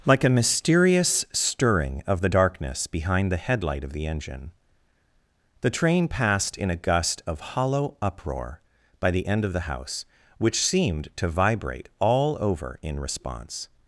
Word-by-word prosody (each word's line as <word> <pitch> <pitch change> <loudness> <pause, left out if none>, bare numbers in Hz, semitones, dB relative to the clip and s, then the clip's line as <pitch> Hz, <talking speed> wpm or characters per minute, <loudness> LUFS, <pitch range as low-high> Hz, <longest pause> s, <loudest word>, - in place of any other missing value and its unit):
Like 135 0 +6
a 135 - +7
mysterious 170 +9 +5
stirring 70 +1 +1
of 100 -3 0
the 95 - +2
darkness 95 -7 +1
behind 95 +3 -1
the 90 - 0
headlight 85 - -2
of 70 -1 -10
the 75 +1 -6
engine, 75 -1 -8 1.1
the - - +1
train 170 +1 +2
passed 100 -9 0
in 100 -3 -2
a 85 - -3
gust 85 0 +1
of 80 -2 -6
hollow 135 +2 -2
uproar, 70 -11 -6 0.4
by 95 -1 +3
the 90 +1 -2
end 105 +2 0
of 100 - -3
the 90 - -2
house, 70 -6 -7 0.3
which 115 0 +2
seemed 120 - +1
to 90 - -2
vibrate 95 - -1
all 135 +8 +2
over 85 -12 -3
in 75 -2 -7
response. 65 -3 -7
95 Hz, 155 wpm, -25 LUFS, 75-120 Hz, 1.1 s, a